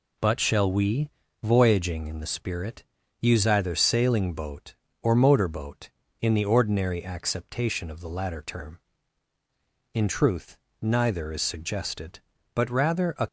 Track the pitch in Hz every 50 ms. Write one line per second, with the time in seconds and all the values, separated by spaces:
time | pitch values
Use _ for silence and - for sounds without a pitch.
0 | _ _ _ _ - 107 117 - - - 113 107 101 95 92 101 101 101 110 135
1 | 151 - _ _ _ _ _ _ - 104 117 123 123 117 107 98 85 90 82 80
2 | 78 78 80 78 78 - - - _ 90 87 87 92 110 - - _ _ _ _
3 | _ _ _ _ - 120 117 110 98 110 107 101 92 92 85 - - - - 120
4 | 123 127 120 107 95 90 80 80 78 73 71 73 _ - - _ _ _ _ _
5 | - 117 117 120 131 139 143 117 98 85 78 80 71 71 - _ - - _ _
6 | _ _ _ _ - 113 110 104 104 101 113 123 117 104 104 98 95 92 90 87
7 | 87 92 90 87 - - - 90 - _ - - 123 113 - - 92 80 78 80
8 | 87 82 85 90 95 92 85 78 73 - - 90 85 80 82 - _ _ _ _
9 | _ _ _ _ _ _ _ _ _ _ _ _ _ _ _ _ _ _ _ 117
10 | 107 101 - - 151 123 92 82 - - - _ _ _ _ _ - 110 117 123
11 | 120 120 98 87 78 78 78 76 - - - 80 80 - 110 98 - - - -
12 | 80 82 - - _ _ _ _ _ _ _ 117 123 127 123 127 139 160 170 180
13 | 180 170 156 - 110 -